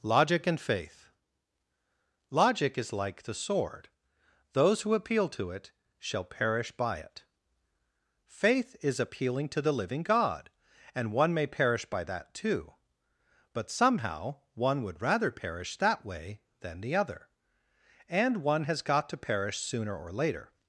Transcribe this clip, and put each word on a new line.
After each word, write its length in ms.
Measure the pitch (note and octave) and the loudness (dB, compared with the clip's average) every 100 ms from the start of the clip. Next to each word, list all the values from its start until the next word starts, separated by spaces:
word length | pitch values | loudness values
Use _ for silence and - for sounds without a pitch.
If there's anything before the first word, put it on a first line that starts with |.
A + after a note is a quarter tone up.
Logic 440 | A2 A#2 D3+ E3+ F3 | 4 4 6 2 2
and 120 | E3+ | -2
Faith 500 | - G2+ D#2+ - - _ _ _ _ _ _ _ _ _ _ _ _ | 0 -2 -2 -16 -20 _ _ _ _ _ _ _ _ _ _ _ _
Logic 440 | C#3 A3 B3 C#3 | 4 4 4 0
is 160 | - A2+ | 0 -4
like 300 | G#2 G2 F2+ | -2 -4 -4
the 140 | - | -10
sword, 520 | G#2 - G3+ F2+ - - _ _ _ _ _ _ | -8 -2 0 0 -6 -18 _ _ _ _ _ _
those 280 | C3 E3 G#3+ | 4 4 4
who 140 | G#3 | 0
appeal 340 | A3 - A3+ F3+ | -2 2 0 0
to 220 | - F#2 | -2 -6
it 180 | F#2+ - _ _ _ | -6 -12 _ _ _
shall 240 | - G2+ | -4 -4
perish 480 | F#2 - A2+ A2+ A#2 | -6 -2 0 0 -2
by 260 | - A#2+ D#2+ | -2 -2 -2
it. 280 | - - _ _ _ _ _ _ _ _ _ _ | -10 -20 _ _ _ _ _ _ _ _ _ _
Faith 500 | _ - G3+ B3+ A#3+ - | _ 0 2 2 -2 -2
is 180 | C#3+ B2+ | -2 0
appealing 480 | A#2 - B2+ B2+ C#3 | -4 -2 -2 -2 -2
to 120 | - | 0
the 100 | D3 | 0
living 300 | C#3 F#2 C#3 | 0 -2 -4
God, 480 | E3+ A3+ F3 D2+ - _ _ _ - | 2 2 2 -2 -12 _ _ _ -10
and 180 | C3 A2+ | -4 -2
one 220 | A2 D#3+ | 2 4
may 100 | E3 | 2
perish 400 | D3 - B2+ A#2 | -2 2 2 2
by 180 | - G2 | -2 -4
that 280 | E2+ F2+ - | -4 -8 -10
too, 400 | - A3 C#3 - _ _ _ _ _ _ _ _ | -6 -2 -2 -4 _ _ _ _ _ _ _ _
but 160 | A#2 G#2+ | -8 -6
somehow 680 | - B3 A3+ A2+ D#2 G#2+ C#3+ _ | 4 4 4 -2 -4 -8 -10 _
one 260 | - B2+ C#3 | 0 0 2
would 220 | G#2 D#2+ | -2 -4
rather 260 | A#2 A3 G#3+ | 0 0 0
perish 480 | - F2+ E2+ F2+ - | -4 -8 -6 -10 0
that 260 | G3+ A3 | 0 0
way 380 | G#2 E2+ E2 - _ _ | -6 -10 -10 -14 _ _
than 200 | F2+ E2 | -12 -10
the 140 | A2+ | -2
other, 340 | F3+ E3+ - - _ _ _ _ _ _ _ - | -2 -2 -6 -16 _ _ _ _ _ _ _ -4
and 320 | F3 B3+ A3 | 0 2 2
one 220 | C#3+ D3+ | 2 2
has 200 | D3+ D#3 | 0 -2
got 280 | - C#3+ - | 2 0 0
to 80 | - | -8
perish 400 | - G#2 G2+ - | -2 0 0 -4
sooner 360 | - A#2+ G#2+ | -4 -4 -4
or 200 | F2+ E2+ | -6 -8
later. 400 | G2 D#3 E2+ - _ | -2 -2 -4 -12 _